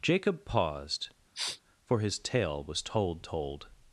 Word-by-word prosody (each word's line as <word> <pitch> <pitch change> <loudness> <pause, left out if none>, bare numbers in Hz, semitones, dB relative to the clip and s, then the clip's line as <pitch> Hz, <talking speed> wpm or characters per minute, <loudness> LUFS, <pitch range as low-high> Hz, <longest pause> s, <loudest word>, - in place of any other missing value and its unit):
Jacob 185 +1 +4
paused, 75 -10 +1 0.8
for 125 -2 +4
his 105 -1 +2
tale 105 - +1
was 75 +4 -1
told 85 -4 0
told. 70 0 -5
95 Hz, 120 wpm, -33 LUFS, 75-120 Hz, 0.8 s, Jacob